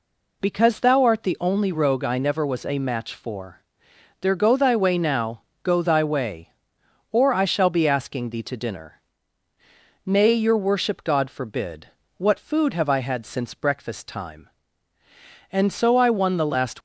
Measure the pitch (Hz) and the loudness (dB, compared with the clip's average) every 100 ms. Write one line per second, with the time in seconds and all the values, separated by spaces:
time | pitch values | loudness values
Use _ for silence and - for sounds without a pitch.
0 | _ _ _ _ 202 - 233 220 247 269 | _ _ _ _ -4 2 2 4 2 4
1 | 247 220 190 - 180 196 202 156 147 135 | 4 2 0 -2 0 0 0 2 2 2
2 | 127 127 139 147 147 127 - 143 135 117 | 0 0 0 0 -2 -2 -4 -4 -2 -4
3 | - - 120 101 92 - _ _ _ _ | -6 -12 -10 -10 -12 -18 _ _ _ _
4 | _ _ 190 185 208 254 269 233 185 180 | _ _ -2 2 2 4 2 2 2 2
5 | 165 131 113 117 _ _ 185 175 170 156 | 0 0 -2 -6 _ _ -2 0 2 2
6 | 156 147 120 82 85 _ _ _ _ _ | 2 -2 -4 -6 -16 _ _ _ _ _
7 | _ 226 277 185 196 - 185 170 151 139 | _ 0 2 2 0 2 2 2 2 0
8 | - 131 120 117 - 120 117 92 78 _ | -4 -8 -6 -6 -8 -6 -6 -8 -14 _
9 | _ _ _ _ _ _ _ _ _ _ | _ _ _ _ _ _ _ _ _ _
10 | - 196 214 233 220 220 190 196 - 190 | 0 4 4 4 2 2 0 -2 -2 -4
11 | - 143 135 - 120 127 95 78 87 _ | -2 0 -2 -6 -6 -4 -6 -8 -18 _
12 | _ _ 190 196 _ 302 302 170 143 135 | _ _ 0 0 _ -2 -2 -2 0 0
13 | 127 127 113 131 120 - 143 139 - 110 | -2 -6 -6 -8 -8 -4 -4 -4 -8 -12
14 | - 104 85 76 78 _ _ _ _ _ | -10 -10 -10 -14 -20 _ _ _ _ _
15 | _ - - - _ 190 196 - 233 247 | _ -20 -20 -20 _ 0 0 2 2 4
16 | 247 214 185 180 151 135 127 - | 4 2 0 0 0 0 -2 -4